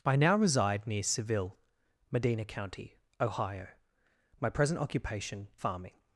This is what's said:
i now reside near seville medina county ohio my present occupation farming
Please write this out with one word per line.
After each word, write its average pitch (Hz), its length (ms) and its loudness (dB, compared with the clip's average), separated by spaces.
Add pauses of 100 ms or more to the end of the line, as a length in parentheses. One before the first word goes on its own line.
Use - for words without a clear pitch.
i 135 120 4
now 156 200 6
reside 123 520 2
near 104 160 -2
seville 107 520 -2 (540)
medina 117 340 0
county 101 520 -10 (240)
ohio 101 480 -2 (720)
my 113 100 0
present 151 300 2
occupation 104 760 -4
farming 92 380 -6 (220)